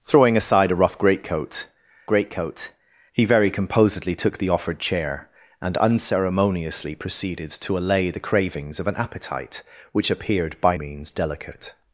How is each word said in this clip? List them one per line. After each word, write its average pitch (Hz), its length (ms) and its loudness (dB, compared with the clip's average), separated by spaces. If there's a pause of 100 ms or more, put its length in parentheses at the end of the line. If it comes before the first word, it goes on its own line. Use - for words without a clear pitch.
Throwing 123 320 6
aside 98 340 4
a 90 40 2
rough 90 220 2
greatcoat 95 680 0 (380)
greatcoat, 101 640 -2 (400)
he 120 120 2
very 107 260 4
composedly 95 640 0
took - 240 -2
the 95 100 -2
offered 85 300 -2
chair, 76 500 -4 (340)
and 90 140 -4
unceremoniously 95 1200 0
proceeded 82 560 -4
to - 280 -4
allay 92 320 0
the - 100 -8
cravings 85 600 -2
of 85 60 -4
an 98 100 -2
appetite - 640 -6 (300)
which 101 180 0
appeared 90 500 -2
by 90 160 2
means 73 380 -8
delicate. - 640 -8 (180)